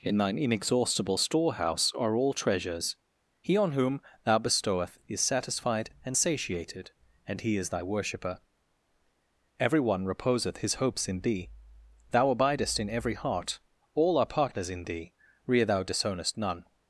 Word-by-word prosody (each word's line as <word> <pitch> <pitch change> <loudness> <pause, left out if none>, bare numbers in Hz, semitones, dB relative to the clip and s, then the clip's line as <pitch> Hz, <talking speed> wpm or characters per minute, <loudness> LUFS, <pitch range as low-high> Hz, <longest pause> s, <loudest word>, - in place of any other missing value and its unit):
In 105 - 0
Thine 100 -1 +1
inexhaustible 115 -6 +1
storehouse 155 - +2
are 110 -3 0
all 135 +4 +2
treasures. 90 -6 -1 0.5
He 180 +4 +2
on 200 -7 +2
whom 135 +1 0 0.2
Thou 110 -1 +5
bestoweth 95 -5 +1
is - - -3
satisfied 110 -2 0
and 130 0 -1
satiated, 95 - 0 0.4
and - - -6
he 110 -2 0
is 90 -3 -3
Thy 90 -1 -4
worshipper. 95 -1 -4 1.2
Every 160 - +4
one 105 -8 +1
reposeth 120 +5 -1
his 110 -3 0
hopes 130 -6 -1
in 95 -1 -4
Thee. 95 - -2 0.6
Thou 135 - +5
abidest 135 +1 +2
in 105 -2 -3
every 115 0 -2
heart, 105 - -3 0.4
All 165 +3 +4
are - - +3
partners 125 - -1
in 90 -2 -8
Thee; 85 0 -8 0.3
rear 125 -2 +5
Thou 100 -3 +1
disownest - - -1
none. - - -4
110 Hz, 150 wpm, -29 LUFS, 95-130 Hz, 1.2 s, Thou